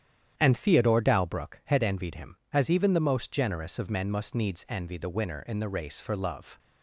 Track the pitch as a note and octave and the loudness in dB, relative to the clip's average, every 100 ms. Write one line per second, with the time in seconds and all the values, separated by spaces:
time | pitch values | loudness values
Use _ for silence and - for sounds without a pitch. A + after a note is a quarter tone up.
0 | _ _ _ _ D3 A#2+ - D#3 A#2 A2+ | _ _ _ _ 4 4 6 6 6 4
1 | A2+ G#2+ F2 F2+ C#2+ - - C#3 A2 F#2+ | 4 2 2 -4 -8 -16 -2 0 2 0
2 | F2 E2+ D#2 - _ C#3+ C3 F3 G3 F3 | -4 -8 -14 -18 _ -2 2 2 4 2
3 | D3+ C3 - - A#2+ E2+ D#2+ - F#2+ G2+ | 2 0 -2 -2 -2 -2 -4 -6 -2 -2
4 | G2 G#2 - A#2 G#2 F2+ - G#2 F2 F2 | 0 -2 -2 -2 -2 -4 -8 -8 -6 -6
5 | F2+ F2+ G2 D2 - G#2 G#2+ F#2+ D#2 - | -4 -4 -4 -6 -6 -4 -2 -4 -4 -8
6 | - G2+ F#2 D2+ - - _ _ | -6 -4 -4 -6 -14 -20 _ _